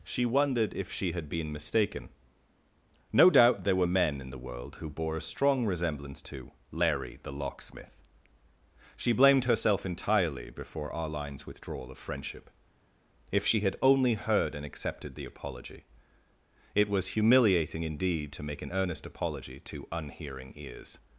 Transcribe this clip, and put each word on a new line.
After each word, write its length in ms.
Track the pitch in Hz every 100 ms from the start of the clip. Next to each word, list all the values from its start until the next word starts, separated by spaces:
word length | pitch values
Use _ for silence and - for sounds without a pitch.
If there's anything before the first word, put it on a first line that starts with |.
She 220 | - -
wondered 480 | 123 131 143 120 107
if 180 | 95 92
she 200 | - 95
had 180 | 85 76
been 220 | 82 78
mistaken. 580 | 76 - 113 104 69 58 _ _ _ _ _ _ _ _ _ _
No 160 | 107 180
doubt 340 | 147 120 104
there 120 | 95
were 120 | 92
men 360 | 87 90 82 69
in 100 | 65
the 80 | 65
world 380 | 62 60 67 -
who 120 | 80
bore 280 | 76 80 80
a 40 |
strong 440 | - - 139 135
resemblance 560 | 113 87 85 71 69 69
to 280 | - 69 64 _ _
"Larry, 480 | 80 85 71 64 58
the 100 | 71
Locksmith." 680 | 69 71 - - 60 - - - _ _ _ _ _ _ _ -
She 180 | - 123
blamed 320 | 113 139 135
herself 400 | 123 113 110 98
entirely 680 | 92 87 - 107 85 65 58
before 420 | 62 69 80 73
Arline's 540 | 82 80 76 73 69 -
withdrawal 440 | 71 - 71 62
of 60 | 65
friendship. 540 | - 71 - - - _ _ _ _ _ _ _ -
If 160 | 101 -
she 140 | 107
had 160 | 98 -
only 320 | 131 139 127
heard 400 | 107 - 104 80
and 100 | 73
accepted 520 | 73 - 90 - 73 69
the 100 | 65
apology! 580 | - 71 62 - 58 _ - _ _ _ _ _ _ _
It 160 | 104 104
was 180 | 98 -
humiliating 760 | 110 110 127 113 90 78 80
indeed 480 | 82 76 92 82 76
to 100 | -
make 200 | 76 73
an 100 | 73
earnest 360 | 95 95 80 -
apology 540 | - 85 71 - 67
to 280 | - 73 -
unhearing 600 | 82 76 - 73 65 65 73
ears. 440 | 69 60 53 - _